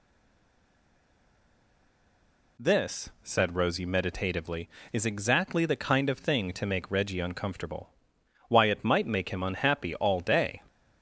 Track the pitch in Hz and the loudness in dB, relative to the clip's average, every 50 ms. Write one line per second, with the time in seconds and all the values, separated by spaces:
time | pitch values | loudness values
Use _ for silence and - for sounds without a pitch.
0 | _ _ _ _ _ _ _ _ _ _ _ _ _ _ _ _ _ _ _ _ | _ _ _ _ _ _ _ _ _ _ _ _ _ _ _ _ _ _ _ _
1 | _ _ _ _ _ _ _ _ _ _ _ _ _ _ _ _ _ _ _ _ | _ _ _ _ _ _ _ _ _ _ _ _ _ _ _ _ _ _ _ _
2 | _ _ _ _ _ _ _ _ _ _ _ - 120 151 202 170 98 - - - | _ _ _ _ _ _ _ _ _ _ _ -2 2 2 4 4 2 -2 -6 -10
3 | - - - _ _ - - 110 95 87 85 92 90 87 82 92 90 90 92 92 | -12 -14 -18 _ _ -4 0 2 2 2 2 2 2 2 0 -2 -4 0 0 0
4 | 90 90 - - 104 92 85 87 82 - 85 82 85 _ - - - - - 117 | 0 0 -4 -2 -4 -2 -2 -4 -4 -4 -6 -6 -6 _ -16 -20 -14 -6 -6 -2
5 | 101 113 104 101 98 117 127 156 185 - - 170 165 160 147 - - - 139 135 | -2 -2 -4 -2 0 2 2 2 0 -2 -2 -2 0 0 -2 -4 0 2 2 2
6 | 139 139 131 - - - 151 120 98 90 90 - 104 101 98 92 - - 98 98 | 2 0 -2 -2 -2 0 0 0 0 -2 -4 -4 -2 -2 -2 -2 -2 0 0 0
7 | 101 98 95 90 87 87 90 - - 98 92 - - 85 - - - _ _ _ | 0 0 -2 -4 -4 -4 -4 -4 -6 -6 -6 -6 -8 -8 -8 -10 -12 _ _ _
8 | _ _ _ _ _ _ _ _ _ _ 117 113 110 107 101 - - 117 135 196 | _ _ _ _ _ _ _ _ _ _ 6 6 6 6 2 0 2 2 2 2
9 | 208 - 110 98 92 - 98 92 92 95 92 - - 139 143 - - 85 78 - | 2 0 -2 -4 -2 -4 -4 -2 -2 -4 -2 0 0 0 0 0 -4 -8 -4 0
10 | - 101 95 87 85 - 117 170 139 - - - - - _ _ _ _ _ _ | 0 0 0 0 0 0 0 0 0 -2 -6 -12 -20 -20 _ _ _ _ _ _